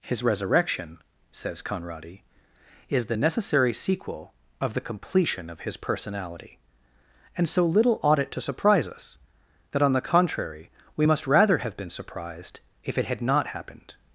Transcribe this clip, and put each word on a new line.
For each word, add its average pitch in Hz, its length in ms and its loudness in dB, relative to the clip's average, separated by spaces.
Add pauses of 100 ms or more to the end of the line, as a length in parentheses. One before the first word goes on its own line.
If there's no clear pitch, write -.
His 117 220 -4
resurrection, 101 760 0 (320)
says - 320 -6
Conradi,' 85 600 -8 (640)
is 127 180 0
the 110 120 -2
necessary 135 560 2
sequel 90 600 -4 (280)
of 113 140 -2
the - 60 -4
completion 104 720 -2
of 80 100 -12
his - 160 -6
personality, 98 840 -6 (800)
and 175 120 2
so 175 180 4
little 220 360 4
ought 147 160 6
it 139 120 -2
to 127 100 -6
surprise 147 480 2
us, - 300 -14 (540)
that, 143 100 2
on 139 100 4
the 131 80 2
contrary, 87 680 0 (260)
we 151 100 4
must 156 220 2
rather 165 320 6
have - 180 -4
been 90 140 -8
surprised 85 720 -10 (240)
if - 140 -2
it 117 80 0
had 120 140 -4
not 135 280 2
happened. - 480 -12 (180)